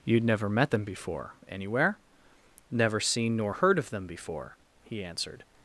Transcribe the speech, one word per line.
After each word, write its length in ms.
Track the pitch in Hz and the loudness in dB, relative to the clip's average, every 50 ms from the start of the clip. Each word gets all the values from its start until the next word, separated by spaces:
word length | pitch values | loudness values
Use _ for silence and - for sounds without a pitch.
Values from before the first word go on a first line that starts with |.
| _ | _
"You'd 200 | - 113 117 117 | 4 4 4 6
never 260 | 117 110 101 107 101 | 4 2 2 0 0
met 240 | 104 113 139 - | 2 2 2 2
them 140 | - 110 104 | 2 -2 -2
before 500 | 104 92 - - 95 85 69 64 - - _ - - | -4 -10 -8 -8 -8 -6 -6 -8 -12 -16 _ -18 -14
anywhere?" 480 | 90 95 95 101 110 127 156 190 208 - _ _ _ _ _ - _ _ _ _ _ - _ _ | -12 -10 -8 -4 0 2 2 2 0 -4 _ _ _ _ _ -20 _ _ _ _ _ -20 _ _
"Never 300 | - 117 113 110 107 107 | 2 2 2 4 2 0
seen 360 | - - - 120 117 113 113 | 0 0 0 0 0 0 0
nor 180 | 110 107 104 | 0 0 -2
heard 260 | 92 - 180 190 190 | 0 4 4 4 4
of 120 | 170 131 - | 4 0 -4
them 160 | - 101 92 | -8 -8 -8
before," 520 | 87 82 80 - - 82 76 64 - - _ _ _ _ _ _ | -10 -12 -12 -8 -8 -8 -8 -8 -12 -16 _ _ _ _ _ _
he 180 | - 117 104 95 | -10 -8 -8 -8
answered. 400 | 87 85 - - - - - - _ _ - | -8 -8 -8 -8 -8 -10 -16 -20 _ _ -20